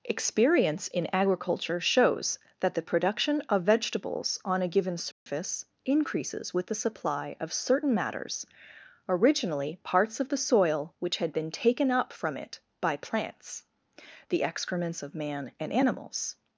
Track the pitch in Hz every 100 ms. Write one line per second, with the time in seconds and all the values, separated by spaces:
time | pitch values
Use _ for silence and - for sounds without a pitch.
0 | - 220 - - 254 339 175 156 - 180
1 | 165 - 196 185 - 165 - 175 165 -
2 | 208 - - - _ _ 185 170 160 170
3 | 180 214 - 294 - 202 175 233 - -
4 | - - - - - 185 180 185 185 170
5 | - - - 143 190 - - _ - 294
6 | 294 175 - - - 180 180 220 226 220
7 | 160 147 147 - 160 - - 269 285 208
8 | 123 - - - - - - - - _
9 | - 180 240 - 196 143 143 170 - 180
10 | 220 220 269 277 - 226 175 151 156 _
11 | 175 - 165 160 160 - 240 247 269 -
12 | - - 160 131 - - _ _ 170 143
13 | - 220 - - - - _ _ _ -
14 | - - _ - 151 - - 175 170 165
15 | 143 156 147 143 139 _ 156 220 269 -
16 | - - - - _